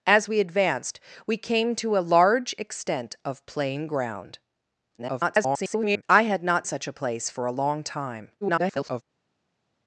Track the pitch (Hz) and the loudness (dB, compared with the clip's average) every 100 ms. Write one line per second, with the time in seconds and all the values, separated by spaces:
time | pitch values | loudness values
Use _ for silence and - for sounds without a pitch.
0 | - 214 202 214 185 185 185 131 - - | 6 4 4 0 0 2 0 0 -6 -14
1 | - - - 220 - 226 233 226 226 202 | -20 -12 -4 -4 -2 0 0 -2 0 0
2 | 170 170 185 247 247 - 214 - - 147 | 4 6 6 4 -2 -8 -10 -8 -4 -4
3 | 120 - 147 131 - - 139 139 156 147 | -6 -8 -8 -8 -8 -4 -2 -2 -4 -2
4 | 120 101 - - _ _ _ _ _ - | -2 -6 -12 -20 _ _ _ _ _ -14
5 | 233 131 170 214 135 139 190 220 214 202 | -8 -2 2 2 2 -2 -2 -2 0 -2
6 | - 190 226 190 175 175 - 143 - - | 6 6 6 0 2 0 0 -6 -6 -6
7 | 131 117 - - 123 127 139 151 147 151 | -4 -4 -6 -4 -4 -2 -2 -2 -6 -8
8 | 139 113 104 _ 202 170 277 - - 123 | -8 -10 -14 _ -2 0 0 -4 -6 -8
9 | _ _ _ _ _ _ _ _ | _ _ _ _ _ _ _ _